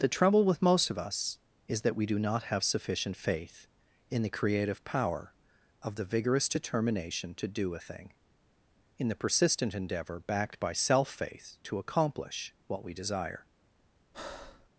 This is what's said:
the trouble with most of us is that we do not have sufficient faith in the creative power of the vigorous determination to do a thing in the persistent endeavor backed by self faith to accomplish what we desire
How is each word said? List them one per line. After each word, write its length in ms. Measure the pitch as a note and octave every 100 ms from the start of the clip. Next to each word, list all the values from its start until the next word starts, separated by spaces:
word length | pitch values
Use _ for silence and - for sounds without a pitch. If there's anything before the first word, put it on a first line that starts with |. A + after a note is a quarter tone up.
the 160 | C3+ -
trouble 260 | F#3 G#3+
with 200 | G3 F3
most 260 | F#3 F3+ -
of 80 | F#2+
us 400 | G2+ - - - _ _ -
is 160 | G#2+
that 120 | A2+
we 120 | A2 G#2+
do 100 | G#2
not 320 | G#2+ A2 -
have 140 | G2+
sufficient 520 | - G#2+ - F#2 G2+
faith 520 | F#2 - E2 E2+ - - _ _ _ _
in 140 | B2
the 120 | G#2+
creative 480 | - G#2+ G#2 G2+ G2
power 520 | - C#3 G#2 D#2 F2+ _ _ _ _ _
of 100 | A2
the 80 | G#2+
vigorous 460 | F#2 A2+ A#2 C3+ -
determination 840 | - - A#2 A2+ G#2 E2+ - F2
to 120 | F2 G2
do 280 | G2+ F#2+
a 40 | E2+
thing 340 | - - - _ _ _ _ _ _ _ _ -
in 120 | B2
the 120 | G#2
persistent 540 | A2 - F3 - A#2+
endeavor 440 | G2 F#2 F2 D#2+ E2+
backed 400 | - G2+ G#2 -
by 140 | F2+
self 340 | F2 - C3 C#3
faith 520 | - - - - -
to 120 | - G2+
accomplish 800 | - - D3+ - - - - _
what 180 | _ G2
we 120 | G2+
desire 500 | F2+ G2 G2 E2 - - _ _ _ _ _ _ - - - - - -